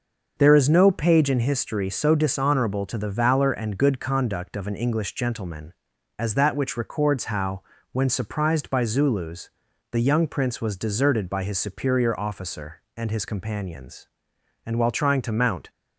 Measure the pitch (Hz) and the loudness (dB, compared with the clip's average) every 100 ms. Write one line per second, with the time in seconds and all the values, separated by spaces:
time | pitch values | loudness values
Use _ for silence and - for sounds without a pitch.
0 | _ _ _ _ 143 147 135 165 196 190 | _ _ _ _ 8 8 6 6 6 4
1 | 165 165 139 127 120 139 - 107 98 - | 4 4 4 2 0 -2 -2 -2 -2 0
2 | 147 160 147 - 139 139 113 101 98 113 | 2 2 2 0 0 2 0 -2 -4 -4
3 | 104 101 120 135 139 101 107 98 139 131 | -4 0 2 4 2 0 -4 2 2 2
4 | - 135 123 95 90 101 95 98 120 113 | -2 -2 -2 -4 -6 -6 -6 -2 -2 -2
5 | 101 - 120 113 90 78 78 _ _ _ | -4 -4 -4 -4 -8 -8 -12 _ _ _
6 | _ - 113 107 143 135 139 - 110 - | _ -6 -2 2 2 2 -4 -4 -6 -2
7 | 147 139 - 107 95 95 _ _ _ 127 | 0 0 -2 -2 -2 -4 _ _ _ -2
8 | 135 - 110 - 156 160 - 131 117 117 | 0 -2 -4 -2 0 0 -2 -2 0 2
9 | 147 104 82 85 - _ _ _ _ 117 | 2 0 -4 -8 -14 _ _ _ _ 0
10 | 120 151 165 - 131 - 113 95 110 104 | 2 2 0 0 -2 -2 -4 -2 -4 0
11 | 143 117 92 95 92 98 101 - 131 127 | 2 2 -2 -4 -4 -4 -6 -4 -2 0
12 | 117 104 104 - 92 - 76 - _ - | 0 -2 -6 -6 -10 -10 -12 -14 _ -8
13 | 113 107 - 101 107 104 95 71 64 - | -4 -4 -4 -6 -4 -6 -6 -8 -14 -18
14 | - _ _ _ _ _ - 117 120 - | -20 _ _ _ _ _ -4 0 0 2
15 | 143 139 120 107 120 90 - _ _ | 0 0 0 0 0 -2 -8 _ _